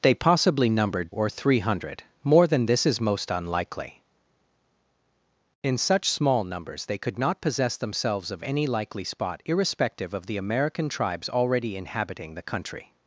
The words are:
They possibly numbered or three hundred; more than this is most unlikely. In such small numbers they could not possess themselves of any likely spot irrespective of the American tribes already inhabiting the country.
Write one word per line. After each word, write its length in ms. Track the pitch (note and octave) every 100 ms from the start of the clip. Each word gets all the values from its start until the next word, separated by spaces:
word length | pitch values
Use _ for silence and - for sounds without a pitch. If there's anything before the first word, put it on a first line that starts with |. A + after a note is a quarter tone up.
They 140 | C#3+
possibly 520 | A#2+ D#3+ E3+ F#3+ C#3 A#2+
numbered 460 | A2 G#2 F#2 F2
or 220 | A2+ G#2+
three 300 | - C#3 B2+
hundred; 420 | G2+ F#2+ D2 - - _
more 240 | C#3 D#3 E3+
than 200 | C#3+ A2+
this 180 | B2
is 160 | D#3+ G#2+
most 300 | A2 G2+ -
unlikely. 720 | F2+ F2 F2 F2+ - - - _ _ _ _ _ _ _ _ _ _ _ _ _ _ _ _
In 160 | C#3 B2+
such 320 | - F#3+ -
small 340 | - C#3+ B2
numbers 400 | F#2 F2+ D#2 D2+
they 140 | - G#2
could 180 | - G#2
not 240 | C3+ F#3+
possess 360 | D#3+ C3 B2 -
themselves 540 | A2 G2+ A#2 G2+ F#2
of 120 | F#2
any 240 | A#2+ C#3+ D3
likely 380 | A#2 G#2+ G#2
spot 360 | F2+ - F#2+ E2 -
irrespective 680 | F3 G3 - B2 - F2+
of 140 | F#2+ F#2+
the 100 | G2+
American 540 | G2 A#2 D3+ - D3+
tribes 380 | - G#2 F2 -
already 460 | B2 B2 B2+ A2+
inhabiting 600 | F#2+ F#2+ A#2 G#2 G2 E2
the 80 | D#2+
country. 500 | - G2 F#2+ - - _